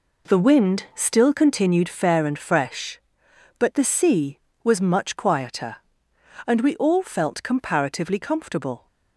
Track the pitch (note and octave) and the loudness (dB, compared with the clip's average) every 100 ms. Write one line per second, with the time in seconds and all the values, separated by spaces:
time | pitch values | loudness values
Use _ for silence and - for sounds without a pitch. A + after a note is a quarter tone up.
0 | _ _ - F#3+ G#3+ D4 F#3+ F#3+ - - | _ _ 0 2 6 4 4 0 -6 -6
1 | - A3+ C4 C#4+ D4+ - F#3+ F3 F3 - | 0 4 2 4 2 2 2 2 0 -2
2 | F3+ E3 D3+ D3 - E3 B2+ - - - | 2 2 0 -4 0 0 0 -8 -12 -14
3 | _ _ _ _ _ _ A#3+ - C4 - | _ _ _ _ _ _ -2 0 -2 2
4 | F4+ G3 C#3 - _ _ A#3 G#3 F#3+ F3+ | 2 2 -2 -10 _ _ 0 2 2 0
5 | - - G#3 D3+ B2 - A#2 G#2 _ _ | -2 -4 -2 0 -4 -10 -12 -12 _ _
6 | _ _ _ - - A#3 C4+ - D4+ F4+ | _ _ _ -14 -2 0 0 0 0 0
7 | F#4 - D3+ - - B3+ - D#3 C#3+ - | -2 -4 -4 -4 -4 -4 -2 -2 -2 -4
8 | E3+ G3+ - D#4+ - E3 C3+ A#2+ _ _ | -4 -6 -4 -6 -4 -6 -6 -10 _ _
9 | _ | _